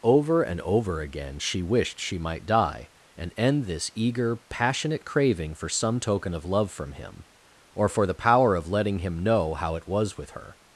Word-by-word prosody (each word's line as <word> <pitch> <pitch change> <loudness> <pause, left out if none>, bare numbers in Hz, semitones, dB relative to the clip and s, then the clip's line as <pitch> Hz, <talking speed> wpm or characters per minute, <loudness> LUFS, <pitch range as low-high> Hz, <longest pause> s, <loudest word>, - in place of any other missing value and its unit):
Over 150 +7 +5
and 85 - -3
over 95 -5 0
again 70 -2 -9
she 95 +5 -2
wished 85 - 0
she - - -3
might 80 -1 -6
die - - +1 0.3
and 85 +1 -9
end 135 +5 +2
this 80 -6 -4
eager, 115 +1 -1
passionate 135 +6 -1
craving 115 - +1
for 80 +1 -9
some 115 +2 +1
token 100 -6 -2
of 85 +1 -8
love 100 +1 0
from 70 -5 -10
him, - - -16 0.5
or 105 - +3
for 100 - +1
the 95 - -2
power 120 -2 +6
of 85 -1 -5
letting 105 0 0
him 85 -2 -5
know 100 -6 +2
how 80 +1 -3
it 80 0 -10
was 100 +2 -1
with - - -12
her. - - -16
100 Hz, 195 wpm, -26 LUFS, 85-115 Hz, 0.5 s, power